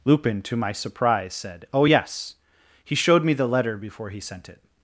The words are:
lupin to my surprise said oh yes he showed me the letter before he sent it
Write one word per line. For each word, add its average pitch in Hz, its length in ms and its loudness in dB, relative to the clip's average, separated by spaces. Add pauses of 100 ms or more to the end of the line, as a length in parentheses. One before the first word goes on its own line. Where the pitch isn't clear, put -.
lupin 131 380 2
to - 140 -6
my 110 160 -4
surprise 104 640 -2
said 87 360 -14
oh 139 140 4
yes - 520 0 (500)
he 147 100 -4
showed 170 300 4
me 156 80 2
the 131 160 0
letter 117 260 0
before 104 360 -12
he 104 100 -12
sent 90 260 -14
it - 120 -20 (240)